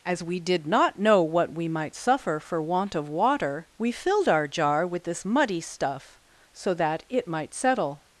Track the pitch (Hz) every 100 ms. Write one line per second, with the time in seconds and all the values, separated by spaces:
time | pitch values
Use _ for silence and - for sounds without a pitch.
0 | 175 180 170 180 175 180 151 220 320 -
1 | 208 208 156 170 160 160 165 160 156 -
2 | - 262 - 156 - 170 156 180 196 170
3 | 147 156 226 285 147 143 - - 233 233
4 | 359 415 302 160 147 - 147 147 175 175
5 | 170 160 185 247 262 175 - - 139 139
6 | - - _ _ _ - 208 175 156 160
7 | - 254 - 160 147 - 262 247 151 147
8 | _ _